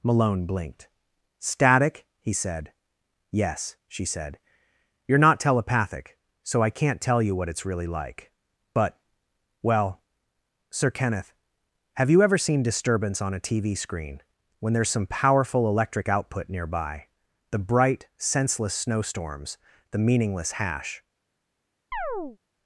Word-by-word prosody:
Malone 110 Hz, -7 st, +2 dB
blinked. 85 Hz, -8 st, -7 dB, 0.5 s
"Static?" 135 Hz, +2 st, +4 dB
he 110 Hz, -, -4 dB
said. 85 Hz, -6 st, -4 dB, 0.6 s
"Yes," -, -, -2 dB
she -, -, -7 dB
said. -, -, -5 dB, 0.7 s
"You're 135 Hz, -, +5 dB
not 155 Hz, +2 st, +8 dB
telepathic, 125 Hz, -6 st, 0 dB, 0.3 s
so 115 Hz, -, +1 dB
I 110 Hz, -, +3 dB
can't 140 Hz, +4 st, -1 dB
tell 120 Hz, -2 st, +3 dB
you 100 Hz, -3 st, 0 dB
what 90 Hz, -1 st, -3 dB
it's 85 Hz, +2 st, -7 dB
really 90 Hz, -2 st, -4 dB
like. 80 Hz, -6 st, -9 dB, 0.4 s
But, -, -, 0 dB, 0.6 s
well, 105 Hz, -4 st, +1 dB, 0.7 s
Sir -, -, +1 dB
Kenneth, 115 Hz, -7 st, -3 dB, 0.6 s
have 130 Hz, +1 st, +2 dB
you 180 Hz, +5 st, +9 dB
ever 200 Hz, -1 st, +6 dB
seen 150 Hz, -5 st, +2 dB
disturbance 110 Hz, -4 st, 0 dB
on 95 Hz, -1 st, -3 dB
a 95 Hz, -, -6 dB
T 110 Hz, +4 st, -2 dB
V 105 Hz, -1 st, -2 dB
screen, 75 Hz, -7 st, -7 dB, 0.4 s
when 110 Hz, +1 st, -1 dB
there's 115 Hz, -1 st, +2 dB
some 105 Hz, -5 st, 0 dB
powerful 135 Hz, 0 st, +3 dB
electric 110 Hz, +2 st, 0 dB
output -, -, -2 dB
nearby? 85 Hz, -4 st, -6 dB, 0.4 s
The 110 Hz, -, -1 dB
bright, 125 Hz, +6 st, +2 dB
senseless 130 Hz, -8 st, +1 dB
snowstorms, 85 Hz, -, -4 dB, 0.3 s
the 105 Hz, -, -3 dB
meaningless 110 Hz, -6 st, +1 dB
hash?" -, -, -5 dB
110 Hz, 125 wpm, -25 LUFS, 95-125 Hz, 0.7 s, you